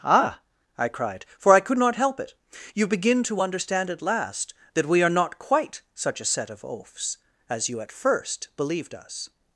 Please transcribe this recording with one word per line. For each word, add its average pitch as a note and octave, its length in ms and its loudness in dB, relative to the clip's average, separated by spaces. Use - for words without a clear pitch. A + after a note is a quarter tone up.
'Ah,' E3+ 380 4
I A#2+ 80 0
cried, G#2+ 400 -8
for G3 160 8
I F#3+ 60 10
could B3 180 0
not B3 180 2
help C4+ 240 -2
it; - 140 -12
'you G3+ 140 0
begin A3 380 2
to G#3 140 -4
understand F#3 520 -2
at E3 100 -10
last, F3+ 540 -4
that D3+ 140 0
we F3 160 4
are E3+ 80 4
not E3+ 260 0
quite - 460 -2
such - 260 -4
a - 60 -12
set A2+ 240 -2
of G#2+ 160 -14
oafs, - 520 -10
as A#2 220 -4
you A#2+ 120 -6
at G#2+ 100 -14
first - 560 -4
believed D3+ 380 -6
us.' - 340 -14